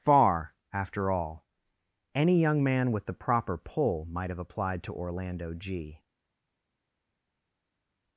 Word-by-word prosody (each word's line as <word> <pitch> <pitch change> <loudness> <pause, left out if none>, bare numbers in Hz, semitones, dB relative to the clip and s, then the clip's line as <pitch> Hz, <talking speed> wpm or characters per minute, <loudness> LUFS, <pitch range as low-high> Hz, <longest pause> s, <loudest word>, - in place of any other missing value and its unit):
Far, 100 - +6 0.2
after 100 0 -1
all, 80 -4 -3 0.7
any 170 +5 +6
young 150 -2 +4
man 130 -2 +3
with 105 -3 -2
the - - -5
proper 115 -1 0
"pull" 80 -1 -1
might 90 +2 -5
have 90 - -7
applied 90 +1 -4
to - - -8
Orlando 90 -1 -6
G. 85 -3 -8
95 Hz, 120 wpm, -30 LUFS, 85-120 Hz, 0.7 s, Far